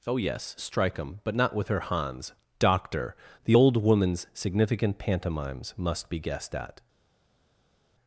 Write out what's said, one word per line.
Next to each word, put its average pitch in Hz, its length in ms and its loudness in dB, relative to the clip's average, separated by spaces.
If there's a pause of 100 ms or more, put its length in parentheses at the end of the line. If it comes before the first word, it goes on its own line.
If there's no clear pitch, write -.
"Oh, 123 100 -2
yes, 78 400 -4
strike - 400 -2
'em! 78 260 -8
but 107 120 -4
not 123 180 2
with 104 140 -2
her 98 140 0
han's, 67 520 -6 (260)
Doctor!" 92 580 2 (280)
The 113 120 6
old 123 240 6
woman's 101 560 2
significant 101 640 0
pantomimes 76 800 -4
must 85 320 -4
be 82 80 -4
guessed 78 360 -8
at. - 280 -10 (1200)